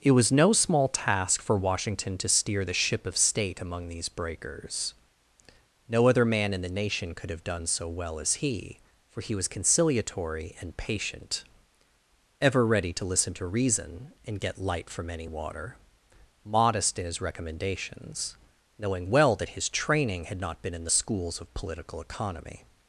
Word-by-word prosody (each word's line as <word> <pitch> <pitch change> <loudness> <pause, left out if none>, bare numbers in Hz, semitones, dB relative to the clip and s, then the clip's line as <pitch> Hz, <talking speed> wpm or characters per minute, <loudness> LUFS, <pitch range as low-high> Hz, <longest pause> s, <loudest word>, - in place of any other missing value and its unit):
It 140 - +6
was 125 -3 +7
no 155 +9 +7
small 150 -10 +5
task 95 -7 +1
for 110 - +2
Washington 95 0 -2
to 90 - -4
steer 100 -3 +4
the 90 - -5
ship - - +1
of - - -7
state 100 -6 +3
among 85 -1 -8
these 85 +1 -6
breakers. 80 -2 -6 0.9
No 115 +1 +4
other 125 -1 +6
man 105 -3 +1
in 90 - -6
the 90 - -6
nation 100 -2 -3
could - - -12
have 85 0 -9
done 85 -1 -6
so 85 - +1
well 85 -2 -7
as - - +3
he, - - -5 0.3
for - - -11
he 110 - -5
was 90 -3 0
conciliatory 100 - +1
and - - -12
patient, - - -4 1.0
ever 130 -3 +5
ready 100 -6 +2
to 100 +2 -5
listen 95 -1 +2
to 95 - -7
reason 120 - -1
and 105 -5 -7
get - - -5
light 90 -3 -5
from 85 - -8
any 80 -1 -10
water, 75 -1 -9 0.7
modest 110 -2 +3
in 95 - -5
his 85 +1 -6
recommendations, 85 +1 -6 0.4
knowing 95 -3 -5
well 140 -1 +6
that - - -7
his - - -1
training 125 - 0
had 90 +3 -9
not 95 - -7
been 95 -2 -7
in 85 0 -11
the 80 - -2
schools 85 -3 +2
of - - -18
political - - -10
economy. - - -9
95 Hz, 170 wpm, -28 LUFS, 85-115 Hz, 1.0 s, was